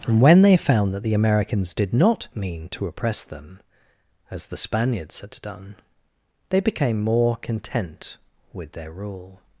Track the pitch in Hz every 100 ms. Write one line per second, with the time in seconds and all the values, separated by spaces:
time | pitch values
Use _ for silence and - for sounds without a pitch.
0 | - 110 135 180 202 185 - 117 101 98
1 | 110 107 110 107 101 101 90 - 98 117
2 | 196 226 - - 95 82 82 - 92 -
3 | 117 104 - 147 76 92 _ _ _ _
4 | _ _ _ 90 - - - 110 123 110
5 | 80 - 104 - 104 98 98 101 _ _
6 | _ _ _ _ _ 190 190 - 131 107
7 | 107 117 120 117 - 110 - 123 87 78
8 | - - _ _ _ 95 80 82 80 87
9 | 104 95 92 95 _ _